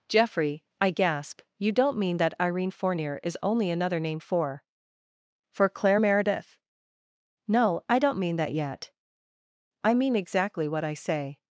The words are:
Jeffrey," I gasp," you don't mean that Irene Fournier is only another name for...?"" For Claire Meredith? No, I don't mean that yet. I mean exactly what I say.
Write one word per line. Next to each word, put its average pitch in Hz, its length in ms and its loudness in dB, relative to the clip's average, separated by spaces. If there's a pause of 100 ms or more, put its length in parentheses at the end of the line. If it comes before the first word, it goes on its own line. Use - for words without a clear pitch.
Jeffrey," 165 540 0 (160)
I 196 120 2
gasp," 156 500 -2 (160)
you 208 140 -2
don't 254 260 0
mean 180 200 -2
that 165 220 0
Irene 180 320 -2
Fournier 160 520 -4
is 165 200 -6
only 208 260 0
another 170 300 -2
name 160 200 -4
for...?"" 147 440 -2 (880)
For 196 180 2
Claire 196 300 2
Meredith? 202 600 2 (880)
No, 208 420 2
I 247 100 4
don't 277 200 2
mean 170 180 -2
that 156 160 -2
yet. 143 380 -6 (920)
I 226 120 4
mean 254 200 2
exactly 185 540 -2
what 156 160 -2
I 151 80 -4
say. 147 460 -4 (180)